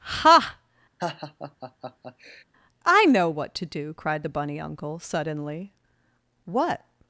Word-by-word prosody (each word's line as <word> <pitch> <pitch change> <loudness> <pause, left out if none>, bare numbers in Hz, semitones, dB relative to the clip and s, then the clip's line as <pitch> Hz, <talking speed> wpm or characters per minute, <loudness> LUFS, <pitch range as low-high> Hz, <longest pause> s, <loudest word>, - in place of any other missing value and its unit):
"Ha! 325 -8 +6 2.3
I 395 +5 +7
know 190 - +5
what 150 -2 -7
to 185 - -6
do!" 155 -1 -10
cried 155 -1 -5
the 165 - -7
bunny 145 0 -6
uncle, 155 +2 -10
suddenly. 155 +3 -7 0.7
"What?" - - -3
155 Hz, 100 wpm, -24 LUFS, 150-190 Hz, 2.3 s, I